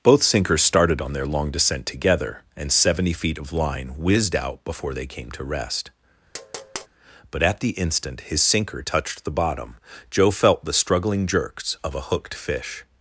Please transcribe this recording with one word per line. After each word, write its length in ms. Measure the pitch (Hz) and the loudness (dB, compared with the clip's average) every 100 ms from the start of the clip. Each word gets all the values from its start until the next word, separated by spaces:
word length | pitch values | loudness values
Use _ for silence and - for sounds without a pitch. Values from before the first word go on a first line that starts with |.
Both 200 | 117 143 | 8 8
sinkers 400 | - 107 90 78 | 6 2 4 2
started 360 | - 85 85 78 | 4 4 4 2
on 140 | 67 | -2
their 140 | 69 69 | -4 -2
long 240 | 73 73 | -2 -2
descent 340 | 71 - 67 | 0 0 0
together, 560 | - 65 92 87 60 - _ | -6 -2 2 2 0 -10 _
and 160 | - 73 | -10 -2
seventy 420 | - 90 87 90 | 2 2 2 0
feet 240 | 85 80 76 | 0 -2 -4
of 160 | 71 | -4
line 400 | 80 78 65 64 67 | -2 -2 -2 -8 -4
whizzed 380 | 85 104 98 | 2 2 2
out 280 | 71 65 - | -2 -4 -8
before 300 | - - 71 | -10 -8 -6
they 120 | 65 65 | -6 -8
came 240 | - 60 | -12 -12
to 120 | - | -10
rest. 480 | 67 73 55 - - _ _ _ _ - - - - - - _ _ - - | -6 -6 -4 -8 -8 _ _ _ _ -18 -14 -16 -12 -14 -14 _ _ -20 -10
But 140 | 71 | -2
at 160 | 85 104 | 0 0
the 120 | 123 | -4
instant 500 | - 85 - - 65 | -2 -4 -4 -6 -12
his 200 | - 80 | -8 -2
sinker 400 | - 107 107 69 | 0 0 -2 -8
touched 460 | 65 80 - - | -2 -2 -2 -8
the 140 | - 78 | -4 -2
bottom 380 | 82 64 57 57 - - - | -2 -4 -10 -16 -20 -20 -6
Joe 180 | - 98 | 4 4
felt 360 | 98 110 87 | 6 4 4
the 140 | 87 - | 2 -2
struggling 460 | - 90 107 101 | 2 2 2 0
jerks 540 | 92 92 64 - - - | 2 2 0 -8 -10 -6
of 100 | - | -6
a 160 | 69 - | -6 -2
hooked 240 | 87 - | -4 -4
fish. 500 | - - 65 - - - _ | -10 -4 -4 -6 -12 -16 _